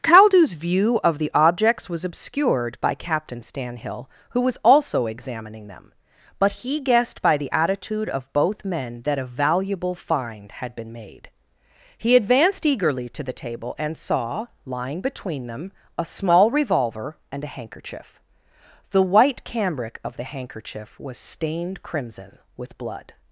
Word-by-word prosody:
Caldew's 360 - +9
view 185 +8 +1
of 165 -3 +2
the 155 -1 -1
objects 175 +9 +4
was 170 -2 -4
obscured 175 - -1
by - - +1
Captain 155 -7 -4
Stanhill, 125 0 -6 0.2
who 245 - +1
was 255 0 0
also 285 - +6
examining 110 -2 -8
them, 100 - -18 0.5
but 200 +4 +1
he 275 +5 -2
guessed 245 -4 +2
by 150 - +4
the 145 -2 -7
attitude 195 +6 -1
of 135 0 -6
both 175 +9 0
men 130 -11 -5
that 145 +2 -1
a 130 - -4
valuable 180 +8 -1
find 115 - -5
had 125 -1 -9
been 115 -1 -11
made. 115 -3 -15 0.7
He 240 +2 +4
advanced 275 - +5
eagerly 155 - +1
to 150 - -5
the 130 -2 -6
table 120 -1 -7
and 155 +1 -4
saw, 170 - -2 0.2
lying 130 +6 -6
between 165 - -4
them, 155 +12 -9 0.2
a 170 - -1
small 185 +4 +6
revolver 155 - -1
and 140 +1 -8
a 150 - -9
handkerchief. 110 -6 -12 0.7
The 195 -1 +5
white 215 +9 +4
cambric 170 - -4
of - - -9
the 120 - -7
handkerchief 110 -5 -10
was 130 -3 -7
stained 170 +3 -1
crimson 110 - -7 0.2
with - - -12
blood. - - -10
155 Hz, 150 wpm, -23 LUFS, 125-200 Hz, 0.7 s, Caldew's